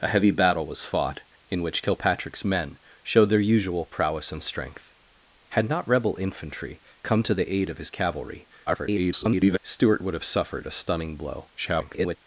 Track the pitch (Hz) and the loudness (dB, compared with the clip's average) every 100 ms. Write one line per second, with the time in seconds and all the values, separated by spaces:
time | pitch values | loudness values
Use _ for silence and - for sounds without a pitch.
0 | 87 101 101 82 90 82 76 76 - 87 | 2 4 4 4 4 2 -2 -4 -2 -2
1 | 69 73 - _ _ 90 85 - - 92 | -2 -6 -16 _ _ -4 -2 -2 -2 0
2 | 98 87 82 - 101 92 76 - - - | 0 0 -6 -4 -2 -2 -2 -12 -20 -18
3 | - 113 104 107 104 110 92 87 80 - | 2 4 6 4 4 2 2 -4 -4 -2
4 | 80 78 - 80 - - 67 73 - _ | -2 0 -4 -4 -6 -6 -10 -14 -20 _
5 | _ _ _ _ _ - 110 165 - 123 | _ _ _ _ _ -2 0 -2 2 2
6 | 113 90 95 - 76 - 65 - - _ | 2 -2 -4 -6 -12 -10 -10 -12 -20 _
7 | - 107 - 90 85 98 95 82 80 - | 0 2 4 0 0 0 -2 -4 -8 -2
8 | 90 78 64 - - - - - - 101 | -2 -2 -10 -12 -18 -10 -4 -2 0 0
9 | 90 - 107 98 98 90 - - 117 107 | 0 0 0 4 4 4 -2 2 4 4
10 | 95 82 - 101 85 71 78 - - 85 | 0 -2 0 0 -2 -6 -4 -4 -2 -2
11 | 80 76 73 67 - - - 82 - - | -4 -6 -8 -8 -14 -10 -2 -2 -2 -4
12 | 90 82 | -4 -4